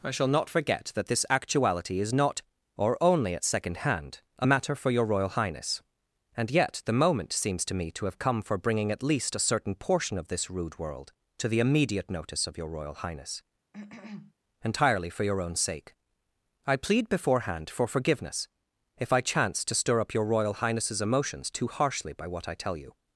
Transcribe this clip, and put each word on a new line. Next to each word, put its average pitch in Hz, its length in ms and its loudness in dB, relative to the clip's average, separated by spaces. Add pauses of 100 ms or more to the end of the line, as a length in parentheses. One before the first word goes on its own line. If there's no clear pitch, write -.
I 139 80 -4
shall 131 160 2
not 143 220 4
forget - 460 0
that 101 120 0
this - 220 2
actuality 98 680 2
is 107 140 0
not 139 280 2 (360)
or 107 240 4
only 151 340 6
at - 80 -4
second 92 340 0
hand 80 440 -2 (180)
a 131 80 2
matter 139 300 4
for 131 160 0
your 120 140 4
Royal 98 240 2
Highness. 95 540 -4 (540)
And 113 140 -2
yet 165 340 2
the 110 80 0
moment 135 400 2
seems 92 320 -2
to 95 100 -4
me 82 180 -2
to - 120 -6
have 92 140 -4
come 120 220 0
for 101 160 -2
bringing 107 340 0
at 104 120 -4
least 139 320 0
a - 100 0
certain 104 300 0
portion - 420 0
of 82 120 -6
this - 200 -4
rude 87 300 -6
world 73 340 -8 (280)
to 117 100 -2
the 113 100 2
immediate 120 520 2
notice 80 360 -4
of 78 100 -10
your 80 120 -6
Royal 76 240 -8
Highness, 76 480 -10 (1200)
entirely 107 460 2
for - 140 -4
your 101 160 0
own 85 140 -4
sake. - 400 -4 (720)
I 139 100 2
plead 220 340 0
beforehand 110 600 0
for 123 160 0
forgiveness, 127 640 -2 (500)
if - 140 -2
I 127 100 4
chance - 440 0
to - 80 -4
stir 120 260 2
up - 140 -4
your 110 120 2
Royal 107 280 2
Highness's 113 480 -2
emotions 110 500 -2
too 120 160 -2
harshly 127 460 -2
by 80 120 -10
what 87 220 -6
I 85 80 -6
tell 95 200 -4
you." 69 180 -14 (220)